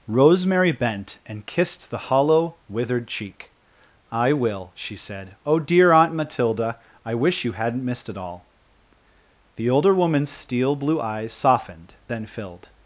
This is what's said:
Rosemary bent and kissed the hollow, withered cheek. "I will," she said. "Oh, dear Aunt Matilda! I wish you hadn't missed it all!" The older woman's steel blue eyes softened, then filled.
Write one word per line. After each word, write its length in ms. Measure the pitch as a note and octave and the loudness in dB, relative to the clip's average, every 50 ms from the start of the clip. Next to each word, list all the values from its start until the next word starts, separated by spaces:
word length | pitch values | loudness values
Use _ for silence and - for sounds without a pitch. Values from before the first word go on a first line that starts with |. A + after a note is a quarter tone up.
| _ | _
Rosemary 640 | - A2 B2 C3+ D#3 F3 F3+ F3+ F#3 F#3 F3+ F3+ E3+ | 0 4 6 6 6 6 6 2 0 2 2 2 2
bent 480 | C#3+ - B2 A#2 G#2 G2+ F#2+ - - - _ | 0 0 -2 -4 -4 -6 -10 -12 -16 -18 _
and 200 | - G#2+ G#2+ - | -12 -12 -12 -12
kissed 440 | - - - F3+ - - - - - | -6 -2 -2 -2 -2 -4 -10 -10 -10
the 80 | A#2 | -10
hollow, 600 | A2+ - - C3 C3+ C#3+ D3+ D#3 D#3+ E3+ E3 D#3 _ _ | -10 -2 0 2 2 4 4 4 2 2 0 -6 _ _
withered 400 | - G2 A2+ B2 A2 B2 A#2+ A#2 | -8 -4 -4 -2 -2 -2 -4 -4
cheek. 440 | - - - A2 F#2+ - _ - - _ _ _ _ _ _ _ _ _ _ _ _ | -6 -10 -10 -10 -10 -12 _ -20 -20 _ _ _ _ _ _ _ _ _ _ _ _
"I 220 | A2+ A2+ A#2+ C3 D3+ | -2 0 2 2 2
will," 400 | C#3+ B2 A2+ G#2 G2 F#2 F2+ _ | 2 0 -2 -2 -4 -10 -14 _
she 200 | - - - G#2 | -16 -14 -12 -12
said. 400 | F#2 - - G#2 G2 G2 F#2+ - _ _ | -12 -10 -10 -10 -12 -12 -16 -20 _ _
"Oh, 140 | D3 D#3 D#3+ | 0 0 0
dear 340 | D3+ D3+ E3+ F3 F3+ F3 E3 | 0 2 4 6 6 8 8
Aunt 200 | D#3+ E3 D#3+ D#3+ | 6 6 4 0
Matilda! 640 | D#3+ D3+ D3 - - B2 A2+ A2 G#2+ A2+ A2+ A#2 - _ _ _ _ _ | -6 -6 -4 -2 0 0 0 0 0 -4 -4 -6 -10 _ _ _ _ _
I 100 | A2+ A#2 | -6 -2
wish 300 | A#2 C3 F3 F3 - - | 0 0 0 0 -2 -4
you 80 | A#2 F#2+ | -6 -4
hadn't 320 | G2+ A2 A#2+ A#2+ B2+ C3 | -2 -4 -2 -2 -4 -4
missed 240 | B2 B2 - - - | -4 -6 -6 -8 -10
it 80 | G2 | -10
all!" 300 | G2 F#2 F2 F2 F2+ _ _ _ _ _ _ _ _ _ _ _ _ _ _ _ _ _ _ _ _ _ _ _ | -10 -10 -12 -12 -14 _ _ _ _ _ _ _ _ _ _ _ _ _ _ _ _ _ _ _ _ _ _ _
The 140 | - A2+ A#2+ | -4 0 2
older 240 | B2+ C#3+ D#3 G3 F#3+ | 2 4 4 4 4
woman's 360 | F#3 F3+ E3 D#3 C#3+ D3 C#3+ | 4 2 2 2 0 0 -2
steel 460 | - - - - B2 B2 B2 C3+ D3 | -6 -10 -8 -4 -2 0 0 0 -2
blue 240 | C#3 C#3 D3 D#3+ D#3 | -2 -2 -2 -2 -2
eyes 320 | A#2+ A2 G#2+ A2 A2 A2+ | -2 -6 -6 -6 -8 -8
softened, 640 | - - - C3+ B2+ A#2 - - F2 D#2+ E2 - - _ _ | -8 0 4 4 4 4 0 -8 -18 -18 -20 -20 -20 _ _
then 180 | - A#2+ A2+ G#2+ | -8 -8 -8 -8
filled. 440 | - - - G#2 F#2 F2 F2+ - - _ _ _ | -10 -10 -10 -10 -10 -12 -16 -20 -20 _ _ _